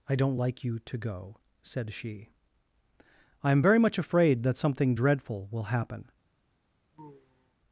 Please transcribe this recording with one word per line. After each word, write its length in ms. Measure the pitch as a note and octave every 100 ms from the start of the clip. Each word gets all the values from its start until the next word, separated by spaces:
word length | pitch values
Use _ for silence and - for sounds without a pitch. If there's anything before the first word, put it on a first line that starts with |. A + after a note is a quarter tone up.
| -
"I 60 |
don't 240 | C3+ C3+ B2+
like 260 | B2 B2
you 160 | B2 A#2
to 180 | - A#2+
go," 420 | A2 F#2 F#2+ G#2+ _ _
said 300 | - C3 A2
she; 380 | - A#2 G#2 G2+ _ _ _ _ _ _ _ _ _ _ _
'I 80 | C#3+
am 120 | C#3
very 180 | E3+ A3
much 180 | A3 -
afraid 460 | - F3 E3 B2+
that 140 | B2 B2+
something 380 | D3+ C3 C3+
dreadful 540 | A#2 C#3 C#3+ - G#2 G2
will 180 | A2+ G2+
happen. 400 | A#2+ A2 G#2+ G#2 _ _ _ _ _ _ _ _ - D3+ C#3 C3+ _ _ _ _